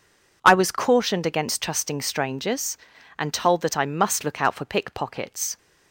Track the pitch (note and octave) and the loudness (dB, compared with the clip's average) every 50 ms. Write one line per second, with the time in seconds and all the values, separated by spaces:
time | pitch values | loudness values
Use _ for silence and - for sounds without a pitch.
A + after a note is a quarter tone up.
0 | _ _ _ _ _ _ _ _ - F3 F#3 F#3 F#3 - - - - - B3 B3 | _ _ _ _ _ _ _ _ 6 6 8 8 4 0 -2 -2 2 4 4 4
1 | A3+ - G3+ F3 E3 E3 - D#3 D3+ - - - - - D#3 - - - D3 C#3+ | 4 2 -2 0 -2 -2 -2 -2 -2 -2 -4 -4 -4 -4 -4 -4 -4 -2 -4 -4
2 | - - - D3 C#3 C3+ C3 C3+ - G3+ A#3+ C#4 - - - _ - - _ - | -4 -4 -2 -2 -2 -2 -4 -4 -4 -4 -4 -2 -4 -6 -8 _ -16 -20 _ -20
3 | - - - - D#3 D3+ - - - F3+ F3 E3+ - D#3 - D3 C#3 C#3+ D3 D#3+ | -20 -20 -10 -6 -6 -4 -4 0 4 2 2 4 2 -2 0 0 -2 -2 0 0
4 | G3 G#3 - - - D3+ - - C#3+ - - - C#3 _ - G3+ - - _ - | 0 0 0 -2 -2 -4 -2 0 0 0 0 -2 -10 _ -2 -4 -4 -4 _ -6
5 | D3 - - - - - _ - - - - _ _ _ _ _ _ _ | -6 -6 -6 -10 -10 -10 _ -8 -8 -8 -8 _ _ _ _ _ _ _